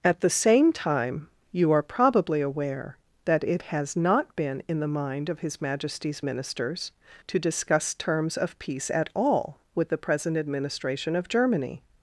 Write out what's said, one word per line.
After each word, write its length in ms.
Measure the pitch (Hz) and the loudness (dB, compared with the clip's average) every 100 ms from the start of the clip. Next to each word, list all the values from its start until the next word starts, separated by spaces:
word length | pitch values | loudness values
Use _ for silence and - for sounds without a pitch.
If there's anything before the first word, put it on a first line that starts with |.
At 180 | 180 175 | 2 2
the 80 | 180 | 0
same 440 | - 220 233 330 | 2 6 6 6
time, 540 | - 165 143 120 143 147 _ _ | 4 0 0 0 -6 -10 _ _
you 200 | 180 165 | 2 4
are 120 | 151 | 4
probably 580 | - - 254 240 175 151 | 2 2 4 4 2 0
aware 560 | 139 147 143 135 - - _ _ | 0 -2 -4 -4 -10 -14 _ _
that 180 | - 156 | 0 2
it 180 | - 175 | 2 -2
has 320 | - 151 143 | -2 -4 -2
not 400 | 175 170 233 - | 0 4 2 0
been 280 | - 143 135 - | -4 -2 -4 -4
in 120 | 160 | -2
the 80 | 147 | -2
mind 420 | 147 143 135 156 | -2 -2 -4 -4
of 100 | 156 | -4
His 220 | 160 - | -6 -4
Majesty's 640 | 143 139 151 - 156 147 | -4 -4 -6 -4 -6 -4
Ministers 680 | 139 123 135 - 123 175 - _ _ - - | -4 -4 -6 -6 -4 -6 -10 _ _ -20 -4
to 120 | 185 | 0
discuss 560 | 165 - - 156 - | 0 -2 2 2 2
terms 420 | - - 160 160 - | -6 -2 0 -2 -2
of 220 | 175 - | -4 -4
peace 320 | - 135 - | -8 -8 -4
at 180 | 160 156 | -2 -2
all 460 | 185 269 175 - - _ | -2 0 0 -2 -12 _
with 140 | - 160 | -4 -2
the 80 | 156 | -2
present 400 | - 151 170 160 | 0 0 0 -2
administration 800 | 151 139 143 - 135 135 - 170 | -2 -4 -4 -4 -4 -4 -2 -2
of 100 | 180 | 0
Germany." 560 | 233 254 185 123 - _ _ | 0 2 0 -2 -10 _ _